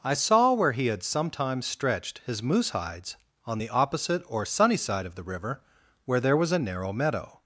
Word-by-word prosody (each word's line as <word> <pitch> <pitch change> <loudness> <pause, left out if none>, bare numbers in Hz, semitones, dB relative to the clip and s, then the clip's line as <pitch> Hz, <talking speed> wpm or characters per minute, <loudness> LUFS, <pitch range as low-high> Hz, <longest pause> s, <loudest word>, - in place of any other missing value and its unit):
I 135 +2 0
saw 235 - +6
where 205 - +3
he 130 0 -1
had 105 -5 -3
sometimes 140 - -2
stretched - - -3
his 115 -4 -4
moose 215 - +1
hides 85 -2 -7 0.3
on 115 -1 -4
the 110 +1 -5
opposite 160 +7 +1
or 110 -2 -3
sunny 215 - +4
side 100 - -2
of 90 -1 -12
the 95 - -12
river, 90 -2 -7 0.4
where 125 -1 +1
there 135 +2 +4
was 170 +2 +1
a 180 - +4
narrow 95 - -4
meadow. 125 - -2
130 Hz, 200 wpm, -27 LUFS, 100-160 Hz, 0.4 s, saw